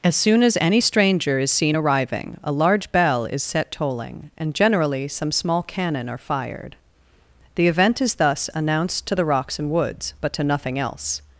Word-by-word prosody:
As 175 -3 +3
soon 220 +2 +5
as 240 -2 +5
any 195 +9 +3
stranger 190 - +3
is 135 0 +1
seen 155 +1 +3
arriving, 140 -4 -1
a 150 - -3
large 175 +8 +1
bell 160 -10 +3
is 135 +5 -4
set 155 +2 -2
tolling, 135 0 -7
and 155 -2 -5
generally 150 -8 +1
some 150 +2 -4
small 170 +1 +1
cannon 160 -10 -5
are 125 - -8
fired. - - -7 0.8
The 175 0 +3
event 190 - +3
is 245 -4 +1
thus 145 -3 +1
announced 155 +2 -1
to 200 - -2
the 180 - +1
rocks 140 -4 -1
and 150 0 -4
woods, 165 -1 -2
but 150 - -4
to 150 - -3
nothing 145 -2 -2
else. 75 - -4
155 Hz, 185 wpm, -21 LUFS, 140-180 Hz, 0.8 s, soon